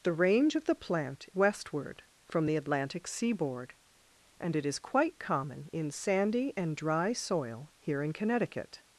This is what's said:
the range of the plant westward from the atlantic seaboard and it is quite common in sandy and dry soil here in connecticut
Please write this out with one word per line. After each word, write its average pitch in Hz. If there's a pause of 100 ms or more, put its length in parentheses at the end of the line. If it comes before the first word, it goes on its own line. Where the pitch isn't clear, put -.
the 175
range 202
of 311
the 330
plant 151
westward 190 (260)
from 165
the 151
atlantic 143
seaboard 147 (640)
and 170
it 147
is 139
quite -
common 143
in 156
sandy 208
and 165
dry 165
soil 135
here 143
in 151
connecticut 214 (160)